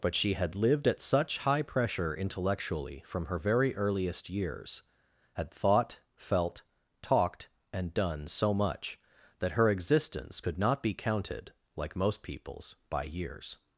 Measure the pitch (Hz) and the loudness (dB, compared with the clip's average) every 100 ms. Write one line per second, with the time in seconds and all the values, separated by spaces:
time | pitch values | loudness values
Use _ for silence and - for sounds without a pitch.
0 | 92 - 104 90 87 95 113 147 131 - | 2 2 2 2 0 2 2 4 2 2
1 | - 135 160 - 139 143 147 131 120 - | 2 2 2 -2 0 0 0 0 0 0
2 | 82 78 95 - 92 101 - 80 67 69 | -2 -2 -4 0 0 0 -2 -4 -4 -10
3 | - 92 82 87 101 117 135 - 101 98 | -6 -6 -2 -2 2 2 2 2 0 2
4 | 92 - - 95 87 53 - - _ _ | 0 -4 -6 -2 -2 -4 -8 -10 _ _
5 | _ _ _ - 85 - 98 104 120 - | _ _ _ -6 -6 0 4 4 4 -8
6 | _ _ - 92 87 - _ _ _ _ | _ _ 0 2 2 -4 _ _ _ _
7 | - 127 90 - - _ _ 95 87 104 | 2 4 4 -2 -20 _ _ -4 -2 0
8 | 92 76 73 - 107 101 101 67 - - | 0 -2 -4 0 2 2 0 -2 -8 -12
9 | _ _ - _ 90 98 113 98 87 151 | _ _ -20 _ -2 4 4 4 2 2
10 | - 78 - - 92 82 104 139 110 95 | 2 -6 -8 -6 -4 0 2 2 0 -2
11 | 113 107 - - - _ _ - 76 90 | -2 -2 -2 -8 -10 _ _ -6 -6 0
12 | 98 - - 71 - - - - _ 73 | 0 0 -8 -10 -10 -12 -12 -16 _ -4
13 | 73 82 80 - - - _ | -4 -6 -6 -8 -12 -14 _